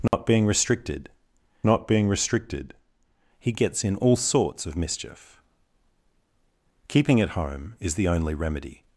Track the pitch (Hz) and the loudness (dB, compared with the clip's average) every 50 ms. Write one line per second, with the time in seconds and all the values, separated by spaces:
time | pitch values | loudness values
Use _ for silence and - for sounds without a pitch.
0 | - - - - - - 113 110 107 104 104 - - - 120 120 - - 71 - | 2 0 0 0 2 2 2 4 4 2 2 0 2 0 -2 -2 -2 -8 -8 -8
1 | 69 - _ _ _ _ _ _ _ _ _ _ - 110 107 110 - - 110 107 | -12 -16 _ _ _ _ _ _ _ _ _ _ 2 2 2 2 2 2 2 2
2 | 104 101 98 - - - - 113 - - - 67 67 64 - _ _ _ _ _ | 4 2 2 0 0 -2 -2 -4 -4 -6 -10 -10 -10 -14 -18 _ _ _ _ _
3 | _ _ _ _ _ _ _ _ - 127 113 - 120 95 - - - 101 98 - | _ _ _ _ _ _ _ _ -6 -6 0 0 -2 -2 0 -4 -2 -2 -2 2
4 | - 123 123 123 - - - 139 101 73 - - - 85 69 87 85 78 - - | 4 4 4 4 2 0 0 0 0 0 -4 -8 -12 -8 -4 -4 -4 -4 -6 -10
5 | - - - - - - - _ _ _ _ _ _ _ _ _ _ _ _ _ | -10 -16 -16 -20 -20 -20 -20 _ _ _ _ _ _ _ _ _ _ _ _ _
6 | _ _ _ _ _ _ _ _ _ _ _ _ _ _ _ _ _ - - 143 | _ _ _ _ _ _ _ _ _ _ _ _ _ _ _ _ _ 0 2 2
7 | 147 151 135 113 104 80 - 90 80 69 69 69 71 107 113 _ 104 87 80 - | 4 6 4 4 4 0 -2 -4 -6 -4 -6 -10 -12 -14 -14 _ -6 -6 -2 0
8 | 98 87 85 85 80 78 78 73 82 78 76 71 - - - _ _ _ _ | 0 2 2 2 0 -2 -2 -4 -4 -4 -4 -6 -8 -12 -18 _ _ _ _